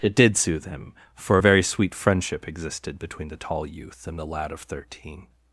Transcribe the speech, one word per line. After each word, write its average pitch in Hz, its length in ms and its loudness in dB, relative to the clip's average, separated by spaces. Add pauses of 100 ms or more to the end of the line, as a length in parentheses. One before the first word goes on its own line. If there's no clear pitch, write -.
It 104 140 0
did 117 200 6
soothe 80 300 -2
him, 71 300 -14 (180)
for - 240 2
a 92 60 6
very 98 220 8
sweet 95 300 0
friendship - 540 0
existed 82 540 -10
between - 260 -12
the 78 100 -12
tall 78 300 -6
youth 76 400 -16
and 82 100 -8
the 80 100 -8
lad 78 260 -6
of 78 80 -12
thirteen. - 680 -14 (260)